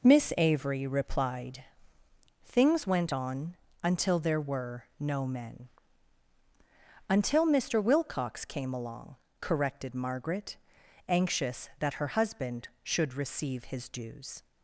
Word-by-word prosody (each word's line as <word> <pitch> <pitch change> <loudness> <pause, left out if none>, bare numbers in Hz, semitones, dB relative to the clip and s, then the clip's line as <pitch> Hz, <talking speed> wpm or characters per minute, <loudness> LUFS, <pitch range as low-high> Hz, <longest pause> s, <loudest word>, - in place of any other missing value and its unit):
Miss 285 +4 +9
Avery 140 -4 +2
replied: 130 -1 -2 0.8
"Things 290 +1 +4
went 175 -4 +2
on 135 +6 -4 0.3
until 175 0 +3
there 155 -1 +1
were 125 -4 -5 0.2
no 140 -2 -1
men." 125 -1 -8 1.4
"Until 240 +12 +5
Mister 270 -7 +3
Wilcox 225 - +1
came 130 -2 -5
along," 120 +2 -8 0.2
corrected 140 -5 -1
Margaret, 130 +10 -4 0.5
anxious 175 -8 +1
that 145 -2 0
her 145 -2 -3
husband 135 - -1 0.2
should 155 -6 +1
receive 135 -2 -4
his 130 -1 -6
dues. 125 +3 -10
140 Hz, 105 wpm, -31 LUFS, 130-175 Hz, 1.4 s, Miss